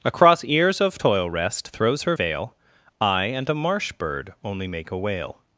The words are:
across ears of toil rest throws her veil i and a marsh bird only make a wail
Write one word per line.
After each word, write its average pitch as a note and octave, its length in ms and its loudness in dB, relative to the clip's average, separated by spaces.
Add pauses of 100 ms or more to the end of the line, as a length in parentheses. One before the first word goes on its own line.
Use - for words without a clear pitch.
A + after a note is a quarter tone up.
across E3+ 420 6
ears E3 360 0
of G3 180 0
toil F#2+ 320 2
rest E2+ 420 -4
throws A#2+ 320 0
her E3+ 120 -2
veil F2 460 -4 (440)
i F#2+ 260 2
and C3 220 -4
a D#3 60 0
marsh E3+ 380 -2
bird D#2 420 -6 (100)
only F#2+ 220 -6
make E2 240 -8
a F#2+ 80 -6
wail F#2 460 -6 (140)